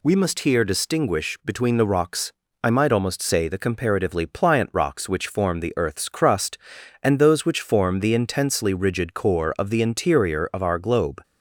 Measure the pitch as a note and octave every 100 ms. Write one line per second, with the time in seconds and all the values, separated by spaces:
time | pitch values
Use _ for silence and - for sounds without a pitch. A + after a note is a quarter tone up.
0 | C#3+ F#3+ F3+ - D3+ A#2+ G2+ F#2 - D#3+
1 | C3 D#2+ - - - G#2 B2 A#2 G#2+ F#2
2 | E2+ - - _ _ _ A#2+ A#2+ D3 G#2+
3 | F#2+ - - F2 E2 F#2 A#2+ A#2 A#2 G2
4 | F2+ F2 E2 - F3 D3 - F2+ D2 -
5 | - F#2 - - G2 E2+ E2 - E2 -
6 | - - D3+ G2+ - - - - - -
7 | C3+ C#3 D3 D#3 E3+ - - A2 F#2 F#2+
8 | G#2+ A#2 A#2+ - C#3+ - G#2 F#2+ G2 F2+
9 | E2+ - A2 E2+ D#2+ - G2+ A2+ A2+ A2+
10 | F3+ D#3 F#2 D2+ E2+ F#2+ F#2 F2 F#2+ A#2+
11 | D2 C#2 - _